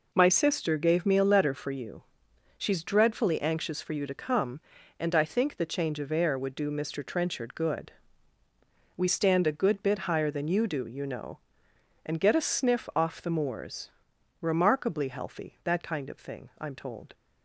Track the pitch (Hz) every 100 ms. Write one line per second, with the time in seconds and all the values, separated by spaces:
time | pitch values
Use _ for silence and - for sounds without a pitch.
0 | _ - 180 - - - - 156 165 175
1 | 196 196 196 202 151 135 - 139 113 71
2 | _ _ _ _ _ _ - 180 - 202
3 | 226 - 196 160 156 160 - 151 - 151
4 | 139 139 - 247 123 139 _ - - _
5 | 165 160 156 - 285 - 170 - 160 151
6 | 143 156 170 135 135 135 147 147 147 -
7 | 135 175 175 - 123 - 160 123 - -
8 | _ _ _ _ _ _ _ _ _ -
9 | 180 - 196 185 160 151 190 208 190 202
10 | - 160 151 143 151 196 226 143 107 131
11 | 139 123 - - _ _ _ _ _ _
12 | - 160 196 311 - - 247 240 - -
13 | 165 - 175 165 143 104 71 - - _
14 | _ _ _ _ 165 160 180 262 226 156
15 | 135 135 - - - _ - 175 - 156
16 | 135 - - 117 - _ 151 135 131 110
17 | - - _ _